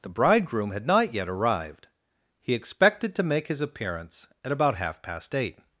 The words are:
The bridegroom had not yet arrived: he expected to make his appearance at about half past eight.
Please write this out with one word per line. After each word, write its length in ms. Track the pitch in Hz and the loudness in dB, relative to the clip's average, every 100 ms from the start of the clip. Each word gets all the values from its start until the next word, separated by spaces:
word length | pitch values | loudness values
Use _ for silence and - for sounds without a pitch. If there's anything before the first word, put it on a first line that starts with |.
The 60 | 98 | -8
bridegroom 600 | 92 143 226 180 113 104 | 2 4 4 2 -2 -2
had 140 | 101 | -4
not 280 | 123 202 233 | 2 2 2
yet 160 | 110 90 | -2 -4
arrived: 580 | 92 117 95 80 - - _ _ _ _ _ | 0 2 0 -4 -14 -20 _ _ _ _ _
he 140 | - | -4
expected 640 | 120 - - 190 208 220 | -4 -4 4 4 4 -4
to 80 | - | -2
make 240 | 175 147 156 | 0 0 -2
his 140 | 147 | -4
appearance 640 | 143 - 98 82 85 - - _ | -4 -4 -6 -6 -8 -14 -16 _
at 80 | 131 | -6
about 240 | 143 147 | 2 2
half 260 | 98 85 - | 2 -4 -6
past 320 | - 85 - | -10 -10 -4
eight. 240 | 139 107 - _ _ | -4 -4 -8 _ _